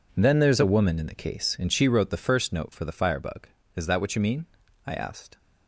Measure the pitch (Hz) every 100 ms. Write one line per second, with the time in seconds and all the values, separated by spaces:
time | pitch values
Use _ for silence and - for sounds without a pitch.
0 | _ - 117 151 147 123 101 104 98 80
1 | 80 - - - - - 87 - 135 117
2 | 95 92 - 127 - 85 78 - 78 -
3 | 92 71 - - - _ _ - 82 92
4 | 98 113 104 139 170 _ _ _ - -
5 | - - - - _ _